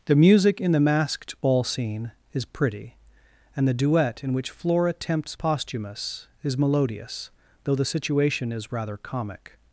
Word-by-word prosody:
The 150 - +4
music 200 +7 +8
in 180 -5 +1
the 155 - +4
masked 150 +1 +1
ball 130 -2 +3
scene 115 -2 -4 0.2
is 135 - -2
pretty, 115 -4 -4 0.6
and 135 -1 +2
the 130 - +2
duet 140 0 +2
in 135 -1 -2
which 130 +1 -2
Flora 175 +2 0
tempts 155 -3 -4
Posthumus 125 -10 -4
is 140 -3 -3
melodious, 140 -6 -1 0.3
though 140 - +1
the 135 0 0
situation 145 -4 0
is 110 -1 -8
rather 110 -3 -5
comic. 105 -2 -9
140 Hz, 155 wpm, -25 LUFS, 120-155 Hz, 0.6 s, music